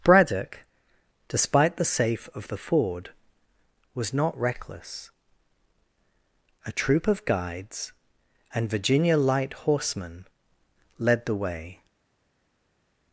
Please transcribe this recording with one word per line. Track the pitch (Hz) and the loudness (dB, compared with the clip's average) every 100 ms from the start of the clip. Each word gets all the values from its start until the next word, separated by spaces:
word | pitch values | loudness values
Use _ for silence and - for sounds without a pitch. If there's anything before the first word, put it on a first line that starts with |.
Braddock, | - 190 170 95 - - _ _ _ _ _ _ _ | 8 8 8 0 -6 -14 _ _ _ _ _ _ _
despite | 120 - 139 165 - | -4 2 4 4 0
the | |
safe | 170 - 117 117 - | -2 0 0 -2 -8
of | - - | -14 -10
the | 104 | -10
ford, | - 165 104 87 90 _ _ _ _ _ _ _ _ | 0 0 0 -4 -12 _ _ _ _ _ _ _ _
was | 127 113 | -6 -4
not | 135 160 | -2 -2
reckless. | 127 123 - - 92 - - - _ _ _ _ _ _ _ _ _ _ _ _ _ _ _ | 0 -4 -4 -12 -14 -14 -18 -18 _ _ _ _ _ _ _ _ _ _ _ _ _ _ _
A | - | -10
troop | - - 156 214 | -4 0 2 2
of | 202 - | -2 0
guides | 98 87 85 104 - - _ _ _ _ _ _ | -2 -2 -8 -12 -14 -14 _ _ _ _ _ _
and | 117 113 | -4 -2
Virginia | 104 95 139 170 156 | -2 2 2 4 2
light | 131 131 135 | 2 0 -2
horsemen | - - 147 - 101 87 85 92 _ _ _ _ _ _ - | -4 0 0 -2 -6 -10 -14 -20 _ _ _ _ _ _ -2
led | 117 117 117 | 2 2 0
the | 101 | -4
way. | 98 82 85 87 _ _ _ _ _ _ _ _ _ _ _ _ _ | -4 -6 -12 -18 _ _ _ _ _ _ _ _ _ _ _ _ _